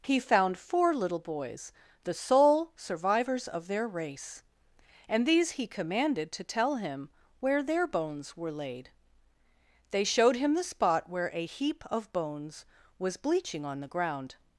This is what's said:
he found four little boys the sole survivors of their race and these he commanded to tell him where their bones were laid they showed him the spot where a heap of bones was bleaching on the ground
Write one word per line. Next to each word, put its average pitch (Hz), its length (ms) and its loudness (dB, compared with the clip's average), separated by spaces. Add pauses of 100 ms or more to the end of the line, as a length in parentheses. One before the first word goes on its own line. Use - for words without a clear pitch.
he 269 160 2
found 190 380 4
four 349 380 2
little 175 240 -2
boys 147 520 -8 (340)
the 175 80 -2
sole 294 640 6
survivors 226 720 -2
of 170 200 -6
their 208 200 -2
race 160 560 -8 (640)
and 226 200 2
these 330 240 4
he 226 160 -6
commanded 190 640 -2
to - 120 -10
tell 254 340 0
him 143 320 -6 (300)
where 277 220 2
their 320 240 0
bones 156 500 -4
were 165 160 -4
laid 139 380 -8 (1000)
they 208 140 0
showed 240 320 6
him 294 180 2
the 359 80 0
spot 175 440 2
where 180 260 -4
a 170 120 -4
heap 285 440 -4
of 220 260 -6
bones 151 500 -6 (340)
was 185 200 -4
bleaching 294 480 -2
on 139 160 -6
the 139 100 -12
ground 151 460 -4 (220)